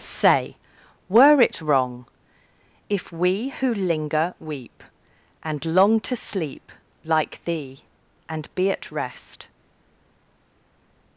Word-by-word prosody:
Say, -, -, +2 dB, 0.5 s
were 270 Hz, +9 st, +7 dB
it 235 Hz, -, +2 dB
wrong, 130 Hz, -5 st, 0 dB, 0.8 s
if 205 Hz, -3 st, -3 dB
we 180 Hz, +8 st, 0 dB
who 265 Hz, -2 st, -1 dB
linger 165 Hz, -4 st, -1 dB
weep, 150 Hz, -6 st, -10 dB, 0.6 s
And 150 Hz, -2 st, -4 dB
long 190 Hz, +7 st, +4 dB
to 250 Hz, +3 st, -3 dB
sleep, 185 Hz, -, -2 dB, 0.3 s
like 160 Hz, -1 st, -1 dB
thee, 145 Hz, -6 st, -6 dB, 0.4 s
and 155 Hz, -1 st, -7 dB
be 190 Hz, +1 st, +2 dB
at -, -, -7 dB
rest? -, -, -8 dB
165 Hz, 100 wpm, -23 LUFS, 155-200 Hz, 0.8 s, were